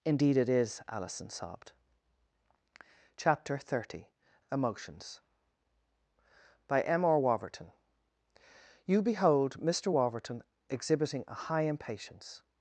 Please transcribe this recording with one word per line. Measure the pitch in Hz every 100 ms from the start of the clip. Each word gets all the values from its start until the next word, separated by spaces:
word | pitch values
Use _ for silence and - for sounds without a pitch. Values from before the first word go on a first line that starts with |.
"Indeed | 160 147 143
it | 135 123
is," | 127 117 - -
Alison | 110 90 - 92
sobbed. | - 87 87 - _ _ _ _ _ _ _ _ _ _ - - _ _ -
CHAPTER | 170 147 - 139
thirty | - 127 107 82 - _ _ _ _
EMOTIONS | 139 123 101 - 80 - - _ _ _ _ _ _ _ _ _ _ _ _ _ _ -
BY | 135
M | - 165
R. | 175 151
WAVERTON | 131 110 92 - 82 _ _ _ _ _ _ _ - - - _
You | - 202
behold | 208 196 185 143 135 -
Mister | 160 175 196
Waverton | 156 123 113 - 120 - _ _
exhibiting | 131 - 156 147 135 -
a | - -
high | 160
impatience. | 156 147 - 104 - 92 - - _ _